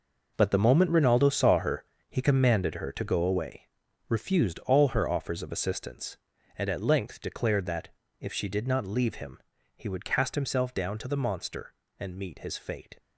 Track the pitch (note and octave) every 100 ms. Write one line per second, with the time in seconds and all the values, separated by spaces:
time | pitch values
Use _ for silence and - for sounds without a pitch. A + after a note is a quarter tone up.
0 | _ _ _ - G#2 G2 A2 C#3+ F3 E3
1 | C#3 A#2+ C#3+ - A#2 F2 D#2 C2+ _ _
2 | _ - C#3+ C3+ B2+ G#2+ F2+ - C#2+ -
3 | G2+ F2+ F2 F2+ D2 - _ _ _ _
4 | _ A#2 - F#3+ G#2 D#2+ - C3+ C#3+ A2+
5 | C#2+ F2 - E2+ D#2 - - - - -
6 | - - _ _ _ - G2+ E2 A2+ D3
7 | G#2 - - - A#2 G#2 F2 E2+ - _
8 | _ _ G2 - G2+ G#2 B2 C3 G2 A2+
9 | A#2+ - C#2+ B1+ _ _ _ _ G#2+ F#2
10 | - - C3 - C#3 C3 B2+ - F2+ A2
11 | C3 C#3+ B2 F#2 - D2 - _ _ _
12 | G2 F2+ F#2+ - F2+ - - D2 - -
13 | _